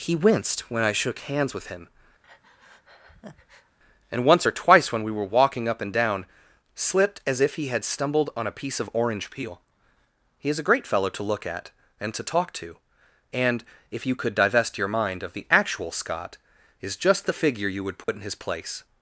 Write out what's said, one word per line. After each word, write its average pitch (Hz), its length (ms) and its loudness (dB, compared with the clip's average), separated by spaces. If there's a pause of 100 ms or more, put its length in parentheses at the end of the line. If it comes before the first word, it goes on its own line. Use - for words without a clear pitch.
He 170 140 0
winced 160 560 2
when 117 100 0
I 107 120 4
shook - 260 -2
hands 139 340 -2
with - 140 -8
him, 87 200 -12 (2250)
and 123 160 0
once 170 200 6
or 113 60 4
twice 170 400 6
when 110 140 -2
we 110 80 -4
were 104 260 0
walking 127 300 2
up 113 120 -4
and 101 120 -6
down 107 340 0 (480)
slipped - 500 0
as 131 140 -2
if 139 160 2
he 143 140 -6
had 120 160 -2
stumbled 147 500 -2
on 113 140 -4
a - 100 -10
piece 135 220 -6
of 101 120 -4
orange 113 380 -2
peel. 113 300 -10 (760)
He 139 120 -4
is 147 100 0
a 147 100 -4
great - 160 2
fellow 98 260 0
to - 120 -8
look 101 240 -2
at, 85 240 -8 (300)
and 107 140 -4
to - 80 -6
talk 175 320 -2
to; 85 240 -12 (520)
and, 123 320 0 (300)
if 113 120 -6
you 127 120 0
could 110 180 -2
divest 107 420 4
your 101 120 -2
mind 101 340 -2
of 87 120 -10
the - 140 -10
actual 160 440 0
Scott, - 440 -6 (440)
is 98 160 -6
just - 300 2
the - 140 -2
figure 110 280 0
you 95 160 -4
would 95 120 -4
put 98 200 -4
in 101 60 -14
his 101 120 -8
place." - 480 -8 (180)